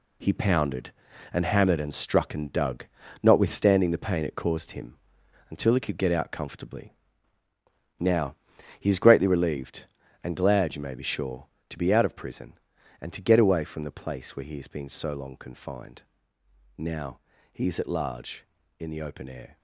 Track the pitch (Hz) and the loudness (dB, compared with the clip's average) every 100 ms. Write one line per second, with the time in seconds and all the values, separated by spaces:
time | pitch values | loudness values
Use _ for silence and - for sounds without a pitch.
0 | _ _ - 95 98 82 73 65 - _ | _ _ -2 0 2 2 2 -4 -10 _
1 | _ - - 87 87 101 95 80 73 - | _ -20 -6 -4 2 4 4 2 -2 -6
2 | - 92 78 76 73 80 71 64 - _ | 0 0 0 -8 -4 -2 -2 -4 -14 _
3 | - - 107 87 95 - 104 98 92 85 | -20 2 6 6 6 4 4 6 4 0
4 | - 85 78 - 87 80 - - 60 - | -2 -2 -2 -4 -4 -4 -6 -12 -12 -16
5 | _ _ _ _ _ 80 113 127 117 87 | _ _ _ _ _ 0 2 2 -2 -2
6 | 92 85 - - 71 - 57 65 - _ | 0 0 -2 -6 -8 -8 -12 -12 -14 _
7 | _ _ _ _ _ _ _ _ _ _ | _ _ _ _ _ _ _ _ _ _
8 | 90 87 71 - _ - - - 101 95 | 0 0 -2 -10 _ -20 -20 -2 0 6
9 | 117 104 92 87 87 73 65 - - _ | 8 8 6 2 0 -2 -8 -14 -18 _
10 | _ _ 90 82 95 101 85 76 71 64 | _ _ -8 0 4 4 2 -4 -8 -6
11 | - - 67 64 - _ _ - 87 107 | -6 -4 -6 -8 -14 _ _ -2 2 4
12 | 104 - 69 - 57 - _ _ _ _ | 2 -2 -12 -12 -16 -20 _ _ _ _
13 | 87 92 95 110 101 87 78 80 76 - | -10 -6 4 6 6 2 -2 -8 -8 -8
14 | - 69 - - 69 73 - 78 69 - | -8 -8 -8 -10 -8 -10 -10 -10 -8 -6
15 | 76 71 67 65 64 64 - 64 53 62 | -6 -6 -10 -12 -16 -14 -12 -12 -14 -20
16 | _ _ _ _ _ _ _ - 82 80 | _ _ _ _ _ _ _ -8 -6 -4
17 | 73 - _ _ _ - 87 85 78 82 | -6 -10 _ _ _ -6 -4 -2 -2 -2
18 | 71 62 - - _ _ _ _ 82 78 | -2 -6 -12 -16 _ _ _ _ -8 -6
19 | 76 - 65 64 58 - | -8 -8 -12 -12 -16 -20